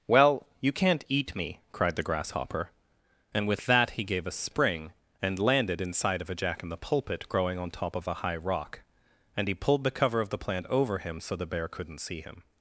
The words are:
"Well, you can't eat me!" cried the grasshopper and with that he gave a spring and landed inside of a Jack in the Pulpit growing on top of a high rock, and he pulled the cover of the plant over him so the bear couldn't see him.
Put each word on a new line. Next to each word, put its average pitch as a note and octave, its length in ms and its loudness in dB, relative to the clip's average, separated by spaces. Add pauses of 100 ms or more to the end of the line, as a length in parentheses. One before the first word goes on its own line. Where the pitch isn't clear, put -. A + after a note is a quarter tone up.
"Well, C#3 400 8 (120)
you C3+ 120 2
can't F3+ 380 2
eat C3+ 260 0
me!" E2+ 240 -6 (120)
cried F2 240 2
the F2 60 0
grasshopper D#2+ 680 -2 (640)
and G#2 140 0
with G#2 200 0
that B2 240 4
he - 120 -6
gave F#2 240 -2
a F2+ 60 -4
spring E2+ 600 -2 (300)
and F#2+ 160 0
landed G#2 420 2
inside F#2 400 -2
of F2 100 -8
a F#2 40 -2
Jack F2+ 300 -4
in F2 40 -8
the E2 80 -6
Pulpit - 520 -4
growing F2+ 320 0
on F2+ 100 -4
top - 240 -6
of F2 140 -4
a E2+ 160 -4
high E2+ 140 -2
rock, E2 420 -4 (560)
and G2+ 100 0
he G2+ 80 0
pulled C#3 300 2
the C3+ 80 2
cover A#2 280 2
of G#2 100 -4
the G#2 80 -2
plant F#2 280 -4
over B2+ 300 0
him E2 240 -8
so - 140 -6
the F2 100 -4
bear E2 240 -4
couldn't D#2+ 300 -10
see D#2+ 240 -8
him. - 220 -16 (180)